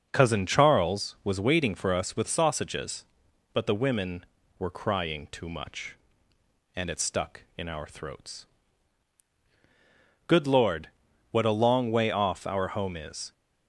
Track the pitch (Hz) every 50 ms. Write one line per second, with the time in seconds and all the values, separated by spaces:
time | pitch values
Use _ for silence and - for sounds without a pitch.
0 | _ _ - - 135 110 113 101 92 - - - 143 151 143 107 87 82 98 104
1 | - - - _ _ 104 95 95 95 123 156 170 143 113 85 - - 98 92 90
2 | 90 - - - 110 - - - 165 151 - - - - - 73 - - - -
3 | - _ _ _ _ _ _ _ _ _ _ 120 113 - 104 104 127 139 123 104
4 | 92 92 87 87 - _ _ _ _ _ _ _ 92 87 - - - 110 101 92
5 | 87 80 78 76 71 - - - - 85 82 76 65 - - - - - - _
6 | _ _ _ _ _ _ _ _ _ _ _ _ _ _ _ 90 90 85 80 -
7 | - - - 98 78 - _ - - _ _ - 85 82 82 76 73 - - -
8 | 78 73 - - _ - - - - _ _ _ _ _ _ _ _ _ _ _
9 | _ _ _ _ _ _ _ _ _ _ _ _ _ _ _ _ _ _ _ _
10 | _ _ _ _ _ - 143 135 139 135 135 131 120 101 85 80 82 - _ _
11 | _ _ _ _ _ _ - 113 110 113 107 107 117 120 123 127 123 113 110 117
12 | 113 110 90 101 104 95 87 - - 87 95 98 95 90 - 107 98 95 90 80
13 | 76 78 - - - - _ _ _ _ _ _ _